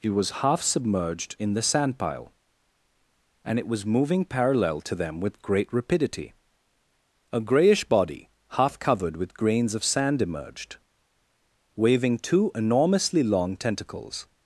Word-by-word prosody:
It 110 - -1
was 100 -3 -1
half - - +2
submerged 90 -7 -1
in 105 -1 -2
the 110 - -1
sand 135 +2 +2
pile, - - -6 1.1
and 115 +2 -1
it - - -8
was 110 -3 -4
moving 145 +12 +1
parallel 125 - +1
to - - -6
them 80 -2 -6
with 100 +2 -5
great 100 0 -1
rapidity. 125 +4 -2 1.0
A 120 - -1
grayish 155 - +5
body, 80 -6 0 0.2
half - - 0
covered 80 - 0
with 90 +3 -7
grains 110 0 +1
of 110 - -6
sand 140 +1 +2
emerged, 80 -4 -7 1.0
waving 120 +2 +3
two 185 - +1
enormously 150 - +3
long 95 -4 0
tentacles. 110 -3 -7
115 Hz, 135 wpm, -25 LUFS, 100-135 Hz, 1.1 s, grayish